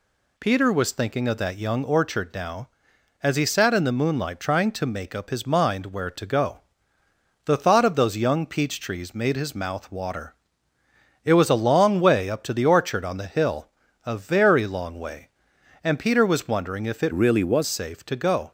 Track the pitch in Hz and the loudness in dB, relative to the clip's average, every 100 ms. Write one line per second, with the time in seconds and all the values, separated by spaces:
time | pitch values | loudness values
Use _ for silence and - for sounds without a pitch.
0 | _ _ _ _ 208 254 262 170 127 - | _ _ _ _ 0 2 2 2 0 -2
1 | 113 127 123 110 95 95 110 117 135 156 | -4 -2 -2 -2 -4 -4 -2 -2 0 0
2 | 160 113 87 98 85 85 131 _ _ _ | 0 -4 -6 -8 -8 -10 -14 _ _ _
3 | _ _ 143 135 147 - 226 226 143 123 | _ _ -2 0 0 2 2 2 0 0
4 | 156 147 87 87 - 156 208 - 139 101 | 0 0 -4 -6 -2 0 0 -2 -6 -4
5 | 92 101 - 123 123 165 147 95 95 98 | -8 -10 -6 -8 0 0 2 -2 -8 -8
6 | 90 - 98 139 127 - _ _ _ _ | -8 -8 -4 -2 -2 -6 _ _ _ _
7 | _ _ _ _ - 143 180 214 240 147 | _ _ _ _ -2 0 4 4 4 2
8 | 117 104 120 151 156 - 143 - - 90 | 0 2 0 0 -2 -4 -4 -6 -8 -8
9 | 90 107 120 135 147 101 95 95 - 95 | -8 -4 -2 -2 -6 -6 -6 -6 -10 -8
10 | 92 85 76 _ _ _ _ _ _ _ | -8 -8 -12 _ _ _ _ _ _ _
11 | _ _ - 170 160 120 117 151 208 196 | _ _ 2 4 6 4 4 4 4 4
12 | 180 120 95 107 - 117 135 175 170 101 | 4 4 0 -6 -4 0 4 4 2 -6
13 | 90 92 98 156 147 78 - _ _ _ | -6 -8 -6 -2 0 -2 -12 _ _ _
14 | - 110 95 185 214 156 104 95 87 85 | -8 -8 -2 4 6 4 2 -4 -6 -8
15 | 82 76 - _ _ _ _ _ 170 151 | -10 -10 -18 _ _ _ _ _ -2 0
16 | 220 240 214 160 - 107 92 98 110 113 | 0 0 2 0 0 -4 -2 -6 -6 -2
17 | 160 85 120 113 90 131 156 - 82 85 | -2 2 2 4 2 0 0 -6 -8 -12
18 | - 127 175 156 78 | -10 -4 -2 -2 -4